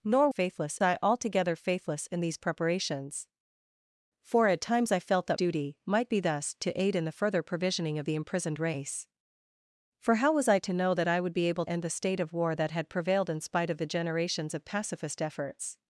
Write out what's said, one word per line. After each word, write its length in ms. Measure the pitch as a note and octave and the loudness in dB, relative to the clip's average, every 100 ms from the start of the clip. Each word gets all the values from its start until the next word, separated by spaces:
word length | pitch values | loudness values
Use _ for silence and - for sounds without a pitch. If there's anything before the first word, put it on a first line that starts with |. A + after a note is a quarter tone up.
Nor 260 | G#3+ B3+ D4 | 4 4 4
faithless 500 | - F#3 - D3+ - | 4 -2 0 -4 2
I 160 | F#3 F3+ | 2 4
altogether 560 | G3 A#3+ A3+ F#3+ F3 E3 | 2 2 2 2 2 0
faithless 500 | - F3+ - D3 - | -2 -2 -2 -6 -4
in 120 | F3 | -2
these 160 | E3+ D3+ | -2 -2
preparations 880 | F3+ D#3+ E3 F3+ - C#3+ C#3 - - _ _ _ _ _ _ _ _ _ | -4 0 0 0 -2 -4 -6 -12 -14 _ _ _ _ _ _ _ _ _
for 280 | - A#3 A3 | 0 4 4
at 140 | F3 | 2
times 280 | - A#3 A#3+ | 0 0 2
I 100 | F3+ | 0
felt 260 | - F#3 - | 2 0 0
that 120 | D#3 | 0
duty 440 | F3 E3 C#3+ - | 0 0 -4 -8
might 240 | - G#3 B3 | -2 0 2
be 120 | G#3 | 0
thus 340 | F3 D3 - - | 0 -2 -4 -6
to 200 | F#3 - | -4 0
aid 140 | F#3+ | 0
in 100 | F#3 | 0
the 60 | D#3+ | -2
further 320 | - G#3 F#3+ | -2 0 0
provisioning 560 | - E3+ F3+ F3+ D#3+ D3+ | -2 -2 -2 -2 -2 -2
of 80 | |
the 80 | D3 | -2
imprisoned 460 | D#3 D#3 F#3 E3 D3+ | -2 -2 -4 -2 -2
race, 480 | E3 C#3+ C#3 - - _ _ _ _ _ _ _ _ _ | -2 -2 -6 -10 -12 _ _ _ _ _ _ _ _ _
for 200 | - A3+ | 2 4
how 160 | C#4+ | 4
was 140 | D#4 A#3+ | 4 4
I 120 | G3 | 2
to 140 | - | 2
know 200 | F3+ F#3 | 0 2
that 140 | F3+ E3+ | 2 2
I 120 | F3 | 2
would 140 | F3+ | 0
be 160 | F3 E3+ | 2 0
able 160 | E3+ E3 | 0 -2
end 140 | E3+ | -2
the 60 | E3 | -4
state 320 | - F#3+ F#3 | -4 -2 -2
of 100 | D#3+ | -2
war 240 | E3+ E3 | 0 0
that 160 | D#3+ D#3 | 0 -2
had 160 | E3 D3+ | -2 -4
prevailed 420 | F3+ E3+ G3 F#3 | -4 0 0 0
in 120 | D#3 | -4
spite 280 | - F3 E3+ | -2 -2 0
of 80 | D#3+ | -2
the 80 | |
generations 680 | D#3 F3 E3+ E3 E3+ - D#3 | -2 -2 0 0 -2 -2 -4
of 100 | D#3 | -6
pacifist 580 | - G#3 G#3 F3+ D3+ - | -6 -6 -6 -6 -8 -4
efforts? 560 | F3 - C#3+ - - - _ | -6 -4 -8 -8 -12 -14 _